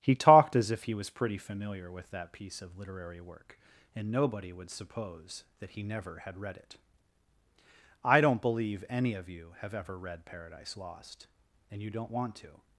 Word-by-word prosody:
He 135 - +4
talked 155 +1 +10
as 115 -3 +2
if 115 - -4
he 115 - -5
was 100 -1 -8
pretty 115 -5 -3
familiar 100 -3 -10
with 90 -1 -15
that 85 -1 -11
piece 95 -1 -13
of 90 -1 -18
literary 95 -3 -13
work, 85 -1 -21 0.4
and 110 -1 -7
nobody 110 -8 -1
would 90 0 -16
suppose 95 -5 -11 0.2
that - - -15
he 105 - -11
never 100 -6 -9
had 95 -1 -13
read 100 -2 -10
it. - - -21 1.3
I 150 - +8
don't 145 -7 +4
believe 115 -4 -2
any 125 -1 -1
of 95 -2 -12
you 85 -2 -16
have 105 +2 -11
ever 95 -3 -9
read 85 -2 -12
Paradise 85 -2 -14
Lost, - - -15 0.4
and 105 0 -12
you 110 - -8
don't 115 +1 -8
want 120 -1 -5
to. - - -20
100 Hz, 190 wpm, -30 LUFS, 90-115 Hz, 1.3 s, talked